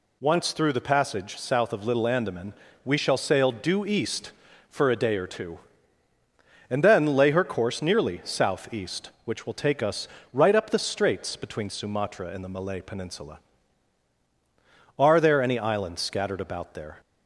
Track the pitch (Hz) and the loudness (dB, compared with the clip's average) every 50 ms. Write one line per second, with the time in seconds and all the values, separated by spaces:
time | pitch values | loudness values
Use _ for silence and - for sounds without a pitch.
0 | _ _ _ _ 127 143 165 175 - - - - 160 151 135 120 - - 143 143 | _ _ _ _ 0 2 2 2 0 -4 -2 0 0 0 0 -2 0 2 2 2
1 | 135 - - 101 92 104 - - - - 131 120 117 - 117 101 101 117 120 120 | 2 0 -4 -8 -8 -8 -14 -14 -4 -2 0 0 0 0 -4 -6 -2 -2 0 0
2 | 110 117 127 127 113 98 90 87 90 104 - - - - _ _ _ 127 143 151 | 2 2 0 0 -2 -4 -6 -8 -12 -12 -14 -16 -20 -20 _ _ _ -2 -2 0
3 | - - 135 123 - - 156 139 135 131 120 107 - 160 185 202 208 196 208 190 | 2 0 0 0 2 2 4 4 4 2 0 0 -2 0 0 0 0 0 0 0
4 | 117 - - - - - - _ - - - - _ _ - - 147 131 120 101 | 0 -2 -4 -8 -10 -14 -20 _ -20 -20 -20 -20 _ _ 0 2 2 2 4 2
5 | 127 113 107 95 92 90 - - 98 85 82 - - _ _ _ _ _ _ _ | 2 0 0 0 -4 -6 -8 -10 -10 -10 -10 -14 -18 _ _ _ _ _ _ _
6 | _ _ _ _ _ _ _ _ _ _ _ - - _ 127 143 151 202 220 175 | _ _ _ _ _ _ _ _ _ _ _ -20 -8 _ 0 4 6 6 6 6
7 | 151 151 143 131 139 147 143 175 185 180 - 135 117 120 123 - 151 156 202 233 | 6 4 6 6 6 6 6 2 0 0 -2 -2 -2 -2 -2 -2 0 0 2 2
8 | 160 104 87 90 - - - - 127 101 95 - - - - 104 92 90 - - | 0 -2 -4 -6 -10 -10 0 0 0 0 0 -4 -10 -10 -10 -10 -8 -8 -10 -12
9 | - - _ _ _ - 110 - - 117 110 - - 147 147 - 117 101 95 - | -12 -14 _ _ _ -8 -8 -8 -8 -10 -10 -2 -2 -2 0 0 -2 -4 -4 -6
10 | - - - - - _ - 123 151 190 208 220 214 - - 208 - - - - | -12 -14 -16 -20 -20 _ 2 4 4 6 6 4 2 0 -2 -2 -2 -4 -2 0
11 | 214 170 104 - - - - - - - - 123 107 98 - - - 104 104 104 | 0 0 0 -2 -6 -12 -10 -10 -12 -8 -6 -6 -6 -6 -8 -8 -8 -6 -4 -4
12 | 104 98 - - 92 87 95 95 92 92 92 95 95 98 98 90 - - 104 98 | -4 -4 -6 -10 -10 -10 -8 -10 -10 -8 -8 -8 -6 -6 -8 -8 -10 -10 -10 -10
13 | 92 90 - - 73 73 78 - _ _ _ _ _ _ _ _ _ _ _ _ | -10 -10 -12 -14 -14 -16 -16 -20 _ _ _ _ _ _ _ _ _ _ _ _
14 | _ _ _ _ _ _ _ _ _ _ _ _ _ _ _ _ _ _ _ - | _ _ _ _ _ _ _ _ _ _ _ _ _ _ _ _ _ _ _ 4
15 | 139 151 160 170 156 156 147 139 127 127 127 117 104 110 110 104 98 85 85 - | 6 6 8 8 6 6 4 4 4 2 0 0 0 0 0 0 -2 -4 -6 -8
16 | - - - 101 98 95 98 90 95 - 92 87 82 - _ - 76 76 78 - | -8 -4 -2 -2 -2 -2 -4 -6 -6 -8 -6 -10 -10 -10 _ -14 -12 -12 -16 -18
17 | _ _ _ _ _ | _ _ _ _ _